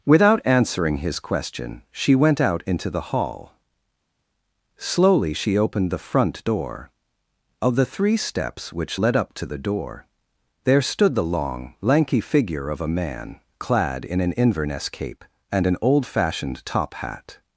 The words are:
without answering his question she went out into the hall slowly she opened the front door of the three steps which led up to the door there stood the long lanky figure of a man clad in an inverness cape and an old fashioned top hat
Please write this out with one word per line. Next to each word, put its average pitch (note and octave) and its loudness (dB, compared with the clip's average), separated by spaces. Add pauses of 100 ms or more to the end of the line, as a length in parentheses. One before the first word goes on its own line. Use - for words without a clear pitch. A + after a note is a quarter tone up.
without G3+ 6
answering F#2+ 2
his D2+ -6
question - -6
she - 2
went D3 4
out F#2 0
into F#2 -2
the D#2+ -4
hall B1+ -6 (1200)
slowly E3 2
she G2 0
opened G#2 0
the E2 -2
front - 0
door C2+ -4 (720)
of B2 0
the C3 4
three G#3 0
steps - -6
which E2 -4
led A2+ 2
up A2+ -2
to - -8
the C#2 -8
door D2+ -6 (580)
there C3+ 4
stood E3 0
the F2 0
long C2+ -4
lanky C#3 2
figure D#2 0
of D2+ -4
a D#2 -2
man D2 -4 (200)
clad D2+ -2
in F#2 -2
an F2+ 0
inverness D#2 0
cape - -10 (280)
and F#2+ 2
an F2+ 2
old C3+ 2
fashioned D#2+ -2
top - -4
hat - -12 (180)